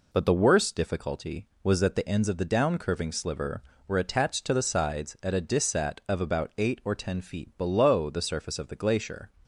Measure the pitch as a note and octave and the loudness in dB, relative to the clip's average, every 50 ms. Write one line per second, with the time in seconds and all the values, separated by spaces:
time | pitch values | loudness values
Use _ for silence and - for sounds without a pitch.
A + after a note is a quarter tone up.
0 | _ _ - - E2 - F2+ F2+ G2 B2 F3 G#3 - - - - E2 - E2+ D#2+ | _ _ -2 2 4 4 4 6 6 6 6 6 4 0 -2 -4 -2 -2 -2 -6
1 | - D2 C#2 - - D#2+ D2+ D2+ - _ _ _ _ F#2+ G2 F2 G2 F#2 - - | -4 -6 -6 -6 -6 -8 -8 -8 -10 _ _ _ _ 2 4 4 4 2 2 0
2 | - - G2+ G#2 G#2+ G#2 F#2 E2 F#2+ E2 A2 A2+ C3+ D#3+ F3 E3 - - F2+ - | -2 0 0 2 2 2 0 -2 -2 0 2 2 2 0 0 -2 -2 -2 -2 -2
3 | E2+ D#2+ - - - F2 D2+ C#2+ D2 C#2+ - - - - _ _ - - G2 F#2 | -2 -4 -4 -4 -4 -4 -4 -2 -4 -4 -4 -8 -12 -16 _ _ -6 -2 0 0
4 | F#2 - - C3 C3+ D#3 - - _ - C3 B2+ B2 - - F2+ D#2+ D2+ D2+ D2+ | 0 0 0 0 0 0 -2 -6 _ 0 0 0 0 0 0 0 0 0 -2 -4
5 | D2+ - - - - F#2+ F#2 F#2+ E2+ - A2+ D3 - - - E2 D2+ C#2+ - - | -6 -8 -12 -8 -4 -2 -2 -2 0 0 -2 0 0 0 -2 -2 -2 -2 -6 -8
6 | _ - G2+ F2 F#2 D#2 E2+ D#2+ D#2+ - _ - G#2+ A#2 B2+ - _ G2+ G2+ - | _ -4 -2 -2 0 0 0 -2 -2 -4 _ -2 -2 -2 -2 -4 _ -4 -4 -4
7 | - G2+ F#2 F#2 F2+ - - E2+ - - _ - F2+ F2+ F#2 G#2 B2+ D3 B2+ F2+ | -4 -4 -4 -4 -6 -6 -10 -10 -10 -10 _ -4 -2 0 4 4 6 6 4 4
8 | D#2 D2+ C#2+ E2+ - - E2+ D#2 - - - - D2 - - - G2 G#2+ A2+ G#2+ | 0 -2 -4 -4 -4 -2 -4 -4 -4 -6 -8 -8 -8 -10 -8 -2 0 2 2 2
9 | - - C2+ - - - _ _ - | -2 -6 -12 -14 -14 -20 _ _ -20